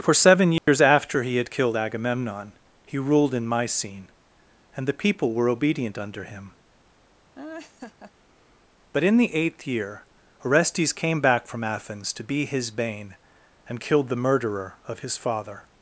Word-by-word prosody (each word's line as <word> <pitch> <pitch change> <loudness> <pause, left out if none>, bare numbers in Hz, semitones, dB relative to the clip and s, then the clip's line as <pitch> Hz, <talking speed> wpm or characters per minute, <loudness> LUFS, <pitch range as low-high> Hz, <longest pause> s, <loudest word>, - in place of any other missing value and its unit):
For 160 - +4
seven 185 +2 +8
years 150 -4 +3
after 145 -1 +5
he 125 0 -4
had 120 -1 -2
killed 120 -5 0
Agamemnon 110 -2 -5 0.3
he - - -9
ruled 145 0 +2
in 120 -2 -3
Mycene, 115 -5 -3 0.7
and 135 -1 -7
the 140 - 0
people 205 - -1
were 120 0 +1
obedient 125 -3 -1
under 100 -1 -10
him, 95 0 -16 2.4
but 145 - 0
in 205 +5 +5
the 240 -2 +4
eighth 160 -1 -3
year 105 -5 -6 0.4
Orestes 155 +3 +3
came 165 -5 -2
back 125 -4 +3
from 120 -1 -10
Athens 105 -2 -6
to 120 - -12
be 140 +4 -3
his 130 -5 -4
bane, 105 -4 -7 0.5
and 120 0 -9
killed 145 +1 +1
the 125 - -3
murderer 115 -7 -2
of 115 - -9
his 130 -2 -4
father. 110 -4 -7
125 Hz, 150 wpm, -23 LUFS, 110-145 Hz, 2.4 s, seven